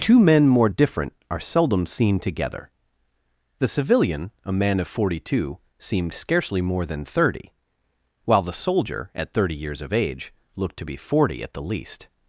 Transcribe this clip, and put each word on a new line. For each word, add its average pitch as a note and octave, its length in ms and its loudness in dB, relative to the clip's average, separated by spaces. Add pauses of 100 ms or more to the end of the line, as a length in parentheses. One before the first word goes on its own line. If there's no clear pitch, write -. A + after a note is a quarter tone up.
Two A#3+ 180 6
men D#3 280 8
more B2 220 6
different G2 440 0 (180)
are E2 120 -4
seldom A#2 440 0
seen G2+ 360 0
together. D2+ 500 -6 (880)
The C3 80 0
civilian, C3+ 640 0 (140)
a G2 80 -4
man G2 260 2
of F2 80 -2
forty F#2+ 320 -2
two, D#2 400 -4 (220)
seemed E2+ 340 -2
scarcely G2+ 480 -2
more F2+ 240 -2
than D2 180 -8
thirty; - 460 -2 (760)
while G#2 160 4
the F2 200 -8
soldier, A#2 540 -2
at - 160 -6
thirty F#2 240 0
years D2 260 -8
of C#2+ 120 -6
age, D#2+ 400 -4 (240)
looked F#2+ 220 -4
to F2+ 60 -8
be C#2 120 -10
forty G#2 440 0
at - 120 -10
the - 80 -10
least. - 480 -10 (200)